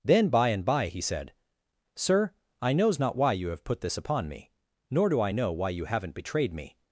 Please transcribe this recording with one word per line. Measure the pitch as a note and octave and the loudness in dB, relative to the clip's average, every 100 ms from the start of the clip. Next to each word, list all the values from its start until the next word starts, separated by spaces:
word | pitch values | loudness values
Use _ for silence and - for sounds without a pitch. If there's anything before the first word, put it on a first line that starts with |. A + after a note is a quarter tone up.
Then | A2+ G3+ G3+ | 6 4 6
by | A#2 A#2+ | 4 4
and | G2+ | 2
by | F#2 C#3+ F#2 | 0 0 -2
he | F2+ | -4
said: | - D#2+ C#2 _ _ _ _ _ _ - | -4 -6 -8 _ _ _ _ _ _ -6
"Sir, | - F#3+ G#3+ _ _ _ | 0 2 2 _ _ _
I | B2 | 0
knows | D3 A3 D3 | 2 2 2
not | C3 - | -2 2
why | C#3 | 0
you | G2 F2 | 0 -2
have | E2+ | -6
put | - A#2+ | -4 -4
this | F2 - | -4 -6
upon | - D3 D#2+ | -4 -4 -4
me, | C#2 - _ _ _ _ | -10 -16 _ _ _ _
nor | C#3 G3+ | 0 2
do | C#3 | 2
I | G2+ | 2
know | G#2+ A2 | 0 -2
why | E2 F#2 | -2 -4
you | F2 D#2+ | -4 -4
haven't | A2 F#2 | -4 -4
betrayed | D#2 - D3+ B2 | -10 -6 -2 -2
me. | D#2+ D2 _ _ | -4 -12 _ _